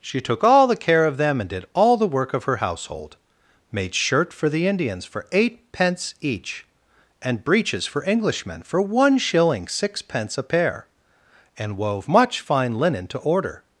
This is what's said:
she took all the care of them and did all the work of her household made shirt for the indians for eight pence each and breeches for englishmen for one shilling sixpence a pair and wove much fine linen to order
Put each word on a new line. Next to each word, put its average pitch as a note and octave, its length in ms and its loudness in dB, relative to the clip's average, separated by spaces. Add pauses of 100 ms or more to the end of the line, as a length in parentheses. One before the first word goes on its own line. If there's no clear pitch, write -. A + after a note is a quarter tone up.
she - 180 -6
took A#2+ 240 -2
all C4+ 220 8
the A#3+ 100 2
care D#3+ 300 2
of C#3+ 120 -2
them C#3+ 220 0
and G2 100 -4
did F#2 240 -6
all A3+ 220 6
the G#3+ 120 0
work C3 260 -2
of - 120 -4
her B2+ 120 0
household D#2 600 -6 (540)
made F#2+ 220 -6
shirt E3 400 0
for - 160 -2
the D#3+ 180 0
indians C#3+ 380 -2
for - 260 -10
eight A#3 400 -2
pence F3+ 480 -2
each - 480 -6 (540)
and A#2+ 240 -4
breeches E3 400 0
for C#3 200 -6
englishmen G#3 580 -2
for F3 180 -2
one B3+ 380 4
shilling E3 480 2
sixpence - 720 -6
a - 40 -6
pair E3+ 440 -2 (680)
and G#2 220 -6
wove G2+ 300 -4
much A3+ 340 2
fine C3 320 0
linen A2 340 -2
to - 120 -8
order D3+ 440 -4 (160)